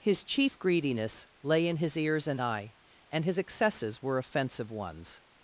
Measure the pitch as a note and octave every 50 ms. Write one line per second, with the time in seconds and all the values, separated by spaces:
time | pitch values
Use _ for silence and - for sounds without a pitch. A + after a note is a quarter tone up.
0 | - G#3+ F#3+ - - - - C#4 C#4 C4+ - - - F#3 F3 E3+ D3 C#3+ B2+ A2
1 | A2 A2 - - - - _ _ - C#3 D#3+ E3 E3+ E3+ E3+ D3+ E3+ D#3 - E3
2 | D#3 D#3 D#3 D#3 D3 D#3 C#3 B2+ B2 A#2+ A2 G#2 G2+ A2 - _ - - - -
3 | _ _ - D#3+ D#3 F#3 F3 F#3+ F#3 - - - A3+ G#3+ - - A#2+ G#2+ G#2+ -
4 | - C3+ C3 C3 B2+ - - C#3+ C3+ B2 - - A#2 G#2+ A2+ G#2+ G2+ F2 D#2+ D#2+
5 | E2+ - - - _ _ _ _